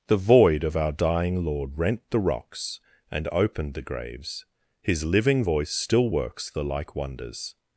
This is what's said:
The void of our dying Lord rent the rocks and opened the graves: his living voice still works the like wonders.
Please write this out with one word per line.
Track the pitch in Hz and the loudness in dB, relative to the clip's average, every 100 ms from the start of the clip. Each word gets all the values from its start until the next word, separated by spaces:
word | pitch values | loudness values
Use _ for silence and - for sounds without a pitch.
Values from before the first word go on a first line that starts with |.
| - | 2
The | 104 | 0
void | 95 127 95 76 | 8 8 8 4
of | 78 | 0
our | 82 78 | 0 -2
dying | 76 82 85 87 90 | 0 0 0 0 -2
Lord | 82 73 69 73 | -2 -4 -6 -2
rent | 85 117 _ | -2 -2 _
the | 117 | 0
rocks | 92 60 - - - - _ _ _ | 0 -2 -6 -14 -12 -14 _ _ _
and | 78 78 | -6 -2
opened | 85 104 - 76 | 0 0 -2 -6
the | 69 | -8
graves: | 65 62 60 60 - - - _ _ _ | -8 -8 -8 -12 -14 -16 -18 _ _ _
his | - 80 | -2 -2
living | 80 98 123 135 | 2 2 4 2
voice | 95 78 76 | 0 -2 -2
still | - - 113 123 | -6 2 2 2
works | 76 60 - - | 0 -4 -10 -10
the | 76 | -6
like | 71 69 73 76 | -4 -6 -6 -8
wonders. | 69 64 60 57 - _ _ | -8 -8 -12 -12 -14 _ _